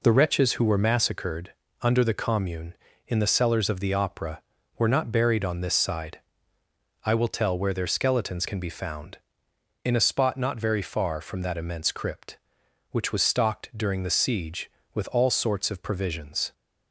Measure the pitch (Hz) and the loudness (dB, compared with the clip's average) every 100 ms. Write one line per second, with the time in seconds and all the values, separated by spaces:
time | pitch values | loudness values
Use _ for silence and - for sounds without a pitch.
0 | 120 113 156 - 131 - 113 101 107 117 | 6 6 4 4 2 4 4 4 4 2
1 | - - 92 82 90 _ _ _ 123 123 | 0 -2 -4 -6 -8 _ _ _ 2 4
2 | 113 104 - 110 92 82 85 - _ _ | 4 2 0 0 0 -4 -8 -12 _ _
3 | - 113 104 - 120 113 101 92 95 98 | -2 0 2 2 4 2 0 -2 0 0
4 | 98 - 80 82 _ _ _ _ 113 135 | 0 -2 -6 -8 _ _ _ _ 2 2
5 | 127 113 120 113 95 87 90 - - 82 | 0 2 2 2 0 -2 -2 0 -2 -4
6 | 80 - _ _ _ _ _ _ _ _ | -8 -14 _ _ _ _ _ _ _ _
7 | - 113 117 - 101 92 98 92 90 - | 0 2 0 0 0 2 0 0 -2 0
8 | 135 127 - 90 - 98 87 - 87 76 | 2 0 -2 -6 -4 -4 -6 -6 -8 -8
9 | 80 - _ _ _ _ _ _ 127 120 | -12 -18 _ _ _ _ _ _ 0 2
10 | - - 131 135 127 127 110 107 - 110 | 2 2 0 0 -4 0 0 0 0 -2
11 | 92 78 - 92 90 85 85 85 78 - | -2 -2 -6 -4 -4 -4 -4 -4 -6 -4
12 | 87 - - - _ _ _ _ _ 117 | -6 -6 -14 -20 _ _ _ _ _ -4
13 | - 101 - - 110 107 - 110 104 95 | -2 -2 0 2 0 -2 -12 -4 -2 0
14 | 90 - - 110 80 82 - _ _ 110 | -2 0 0 -2 -4 -8 -12 _ _ -6
15 | - 120 127 - 117 101 - 98 - 95 | 0 2 2 2 0 0 -2 -6 -4 -2
16 | 95 80 73 71 - _ _ _ _ | -2 -4 -8 -6 -8 _ _ _ _